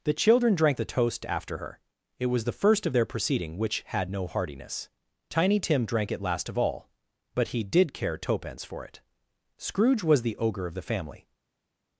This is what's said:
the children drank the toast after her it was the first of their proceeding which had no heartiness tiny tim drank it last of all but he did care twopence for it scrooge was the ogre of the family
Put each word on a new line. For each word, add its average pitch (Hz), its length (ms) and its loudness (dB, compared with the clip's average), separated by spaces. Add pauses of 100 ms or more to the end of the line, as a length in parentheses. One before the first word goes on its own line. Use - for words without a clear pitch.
the 151 100 0
children 226 420 4
drank 151 240 2
the 117 80 -2
toast - 400 0
after 85 320 -4
her - 240 -10 (380)
it 123 80 -2
was 123 180 0
the 113 80 0
first 208 340 2
of 135 60 0
their 120 140 4
proceeding 90 520 -2
which 107 300 -2
had 95 240 -2
no 95 180 -2
heartiness 78 640 -6 (400)
tiny 190 320 2
tim 131 240 2
drank 107 260 0
it 98 100 -4
last 90 280 -2
of 104 100 -4
all 101 300 -2 (440)
but 123 160 0
he 117 140 -2
did 156 300 2
care 85 240 -4
twopence 76 480 -4
for 73 200 -10
it - 160 -20 (560)
scrooge 233 460 2
was 151 200 4
the 117 140 -2
ogre 101 300 0
of 85 80 -6
the 90 80 -6
family 80 460 -6 (720)